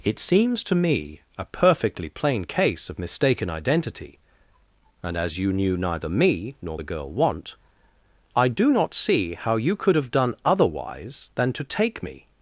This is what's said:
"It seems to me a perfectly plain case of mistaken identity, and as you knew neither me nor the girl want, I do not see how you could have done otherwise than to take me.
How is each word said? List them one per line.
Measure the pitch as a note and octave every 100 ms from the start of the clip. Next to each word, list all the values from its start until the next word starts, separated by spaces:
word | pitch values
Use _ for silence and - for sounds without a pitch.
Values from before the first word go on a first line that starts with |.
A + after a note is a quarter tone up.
"It | G#2 G#2+
seems | - F#3 A#3+ A#3+
to | -
me | F3 F3 A#2 D2 D2+ _ -
a |
perfectly | - - F3+ E3 G#2+ - D#2+
plain | - D3 A#2
case | F2 - E3+ E2+ -
of | D#2
mistaken | F2 - C3+ C3 F#2+
identity, | D#2+ D#2+ D#3+ - - C#2+ - _ _ _ _ _ _ _ _
and | F2
as | E2+ E2+ D#2+
you | G2
knew | F#2+ F#2+ F#2
neither | F2+ E2 D#2
me | F#2+ F#3 F#2+ G#2+ -
nor | E2+
the | D#2
girl | D#2 E2 C#2+
want, | F#2+ D#3 E2+ - - _ _ _ _ _ _ _
I | B2 B2+
do | A#2 C4
not | B3+ -
see | - - D#3+ F2
how | E2+ A2+ A2+
you | A2+
could | G3+ - D#3+
have | B2+
done | C#3 B2+ -
otherwise | D3 G3 A#2 D2 B1 C2 G2 - -
than | - B2+
to | A#2+
take | - - A3+ -
me. | - C2+ _ _